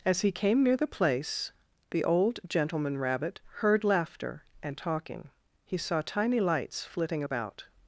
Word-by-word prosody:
As 185 -1 +3
he 205 - +4
came 210 +8 +4
near 255 0 +5
the 300 - +1
place, 150 - 0 0.4
the - - +1
old 190 +8 +3
gentleman 150 -4 0
rabbit 135 +5 -2 0.2
heard 215 0 +4
laughter 175 -6 0 0.2
and 145 -1 -6
talking, 160 -3 -5 0.4
he 185 - -3
saw 165 -2 0
tiny 220 +9 +1
lights 165 - 0
flitting 165 -3 -3
about. 120 -8 -5
170 Hz, 150 wpm, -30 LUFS, 150-205 Hz, 0.4 s, near